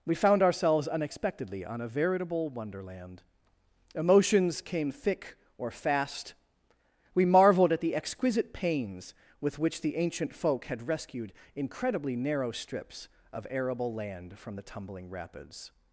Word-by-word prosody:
We 165 Hz, -, +1 dB
found 200 Hz, +3 st, +5 dB
ourselves 165 Hz, -5 st, +4 dB
unexpectedly 150 Hz, -, -5 dB
on 115 Hz, +5 st, -8 dB
a 120 Hz, -, -6 dB
veritable 165 Hz, +4 st, -1 dB
wonderland. 95 Hz, -6 st, -12 dB, 0.7 s
Emotions 185 Hz, +1 st, +5 dB
came 155 Hz, -6 st, -3 dB
thick 190 Hz, +7 st, -4 dB, 0.2 s
or 120 Hz, -, -5 dB
fast. 140 Hz, +2 st, -2 dB, 0.8 s
We 185 Hz, 0 st, +4 dB
marveled 185 Hz, -1 st, +8 dB
at 165 Hz, -, +1 dB
the 165 Hz, 0 st, -1 dB
exquisite 230 Hz, -, -1 dB
pains 125 Hz, -, -4 dB, 0.3 s
with 145 Hz, 0 st, -4 dB
which 165 Hz, +1 st, -1 dB
the 155 Hz, -2 st, -3 dB
ancient 165 Hz, -2 st, -2 dB
folk 145 Hz, -7 st, -1 dB
had 120 Hz, -2 st, -8 dB
rescued 125 Hz, -10 st, -5 dB, 0.2 s
incredibly 145 Hz, -, -3 dB
narrow 130 Hz, -1 st, -2 dB
strips -, -, -9 dB, 0.2 s
of -, -, -9 dB
arable 130 Hz, -2 st, -3 dB
land 100 Hz, -3 st, -10 dB
from 105 Hz, -4 st, -12 dB
the 100 Hz, -, -11 dB
tumbling 95 Hz, -2 st, -13 dB
rapids. 90 Hz, -3 st, -13 dB
145 Hz, 135 wpm, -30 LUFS, 115-170 Hz, 0.8 s, marveled